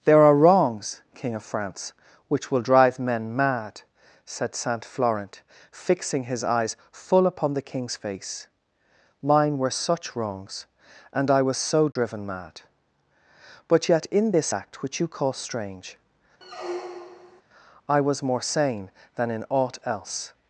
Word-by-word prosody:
"There 155 0 +9
are 150 -1 +10
wrongs, 145 - +5
King 125 -5 -6
of 110 - -8
France, 100 -4 -7 0.3
which - - -2
will 130 -3 +1
drive 130 +1 +6
men 115 -3 -3
mad," 125 -6 -1 0.4
said - - -6
Saint 115 -1 -3
Florent, 110 -6 -3 0.3
fixing 165 -6 -1
his 125 -1 -5
eyes 115 -2 0 0.2
full 185 0 +3
upon 155 -5 -2
the 140 - -2
king's 130 -3 -6
face. 100 -3 -8 0.7
"Mine 150 0 +3
were 130 0 +1
such 170 +3 -2
wrongs, 100 -4 -7 0.5
and 140 +1 0
I 135 -1 +5
was 130 -1 0
so 155 -1 +3
driven 115 -6 -4
mad. 90 -5 -11 1.1
But 165 0 +3
yet 165 -2 +4
in 215 +2 +2
this 165 -7 +2
act, 100 -1 -7
which 135 +3 -5
you 170 - 0
call 140 -4 -2
strange, 100 -7 -9 1.9
I 145 0 +4
was 140 0 0
more 125 -2 -1
sane 120 - -1 0.3
than 120 -1 -1
in 110 -1 -5
aught 130 -2 0
else. - - -6
130 Hz, 145 wpm, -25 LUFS, 115-150 Hz, 1.9 s, are